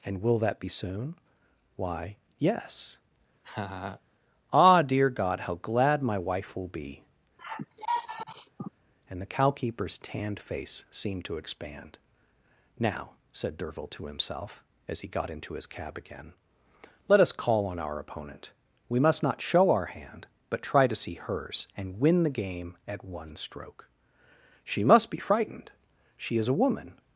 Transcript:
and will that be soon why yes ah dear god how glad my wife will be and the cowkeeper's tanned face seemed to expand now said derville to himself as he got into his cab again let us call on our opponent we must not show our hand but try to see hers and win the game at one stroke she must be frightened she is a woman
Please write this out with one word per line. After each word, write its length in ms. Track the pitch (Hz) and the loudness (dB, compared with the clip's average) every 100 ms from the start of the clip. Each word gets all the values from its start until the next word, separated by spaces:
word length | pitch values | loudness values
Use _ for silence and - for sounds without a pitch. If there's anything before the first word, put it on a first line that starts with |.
and 180 | 101 95 | -6 -2
will 180 | 110 117 | 2 2
that 200 | 107 - | 2 0
be 80 | 92 | -6
soon 480 | - 95 95 135 175 _ _ _ _ _ | -6 -6 -6 -8 -12 _ _ _ _ _
why 420 | - 92 82 85 104 _ _ | -6 -4 -4 -8 -12 _ _
yes 580 | 151 233 - - - - _ _ _ _ - - 98 92 98 - _ _ _ _ _ | 0 0 -6 -8 -10 -12 _ _ _ _ -10 -8 -6 -6 -8 -10 _ _ _ _ _
ah 300 | 143 180 180 | 8 10 8
dear 260 | 143 131 135 | 6 4 4
god 320 | 120 95 92 | 2 0 0
how 140 | - | -4
glad 480 | 85 - 117 139 147 | -6 -2 2 4 2
my 160 | 131 101 | 0 0
wife 380 | 87 92 - - | 0 -2 -4 -8
will 100 | 90 | -8
be 380 | 85 71 69 _ _ _ _ - - - - - 960 932 906 - - - _ - _ _ _ _ | -8 -10 -14 _ _ _ _ -14 -12 -14 -10 -4 -4 -4 -12 -12 -16 -20 _ -14 _ _ _ _
and 120 | 90 | -10
the 60 | 95 | -6
cowkeeper's 680 | - 135 139 117 - 104 - | 2 2 2 -6 -4 -6 -6
tanned 420 | - - 104 101 | -8 -6 -6 -6
face 420 | - 78 65 - - | -6 -8 -6 -8 -6
seemed 320 | - 107 95 | -4 -4 -4
to 140 | - 80 | -6 -6
expand 600 | - - 73 73 76 - _ _ _ _ _ _ _ - | -6 -8 -10 -12 -16 -20 _ _ _ _ _ _ _ -2
now 360 | 113 - - _ _ | -2 -2 -12 _ _
said 260 | - 98 80 | -4 -4 -6
derville 300 | 80 76 73 | -8 -8 -12
to 180 | - 73 | -10 -10
himself 580 | 73 - 71 95 - _ _ - | -2 -2 -2 -8 -14 _ _ -8
as 100 | - | -6
he 80 | 95 | -4
got 240 | - 78 | -4 -4
into 220 | 78 - | -6 -8
his 140 | 76 67 | -8 -8
cab 300 | - 78 80 | -10 -10 -10
again 360 | - 67 76 _ _ _ _ _ - _ - | -14 -16 -16 _ _ _ _ _ -20 _ 4
let 140 | 202 | 6
us 100 | 170 | 6
call 340 | - - 110 101 | 4 2 2 2
on 120 | 87 | -2
our 200 | 78 73 | -4 -6
opponent 520 | - 82 73 71 - _ _ _ _ | -8 -10 -10 -14 -20 _ _ _ _
we 100 | 120 | 4
must 240 | 156 151 | 4 4
not 180 | 143 - | 0 0
show 300 | - 175 190 | 2 4 6
our 140 | 110 | 4
hand 420 | 85 - 71 - - _ _ | 0 -8 -14 -16 -20 _ _
but 140 | 113 | -6
try 260 | - 143 131 | 4 6 6
to 60 | |
see 200 | 110 - | 2 -4
hers 540 | 85 - 90 - - - - | -6 -4 -4 -4 -8 -8 -8
and 240 | 95 95 | -8 2
win 240 | 143 175 | 4 6
the 60 | 165 | 2
game 460 | 127 95 90 87 - - | 0 -4 -6 -10 -12 -10
at 180 | 104 | -10
one 320 | 95 87 80 76 | -8 -10 -10 -10
stroke 520 | - 73 71 - - _ _ _ _ _ _ _ | -10 -10 -14 -16 -20 _ _ _ _ _ _ _
she 180 | - - | -6 2
must 280 | 104 120 - | 8 8 6
be 60 | - | -6
frightened 540 | - 214 214 - - _ _ _ _ _ | 2 2 2 -6 -18 _ _ _ _ _
she 200 | - 113 | -2 0
is 120 | 110 | 2
a 100 | 147 | 2
woman 400 | 262 87 80 - _ | 2 0 -8 -18 _